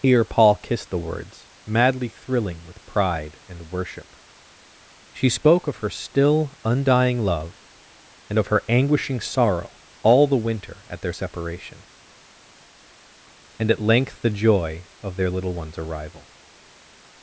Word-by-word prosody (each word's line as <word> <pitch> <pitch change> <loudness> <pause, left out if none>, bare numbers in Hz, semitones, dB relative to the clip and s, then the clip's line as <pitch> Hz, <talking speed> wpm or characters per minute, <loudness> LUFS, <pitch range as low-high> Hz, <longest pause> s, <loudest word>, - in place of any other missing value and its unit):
Here 125 -4 +5
Paul 110 -2 +6
kissed 120 +1 -5
the 90 - -3
words, 80 -1 -9 0.2
madly 125 +3 +2
thrilling 105 -9 -4
with 90 - -20
pride 80 -7 -2
and 85 -3 -15
worship. 90 0 -8 1.0
She 130 - +1
spoke 155 +7 +4
of 145 - -3
her 105 - -5
still 145 +1 +1
undying 125 +1 +3
love, 85 -6 -3 0.6
and 105 - 0
of 105 - 0
her 105 -1 +1
anguishing 135 +1 +2
sorrow 105 -11 -1 0.2
all 125 +6 +7
the 140 -2 +2
winter 115 -2 -6
at - - -11
their - - -3
separation, 85 0 -8 1.7
and 110 0 +1
at - - +2
length 115 +5 +2
the 115 - +2
joy 95 -6 +1
of 95 -3 -8
their 95 -1 -1
little 90 -1 -4
one's 80 -1 -10
arrival. 80 -1 -10
110 Hz, 135 wpm, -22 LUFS, 90-125 Hz, 1.7 s, all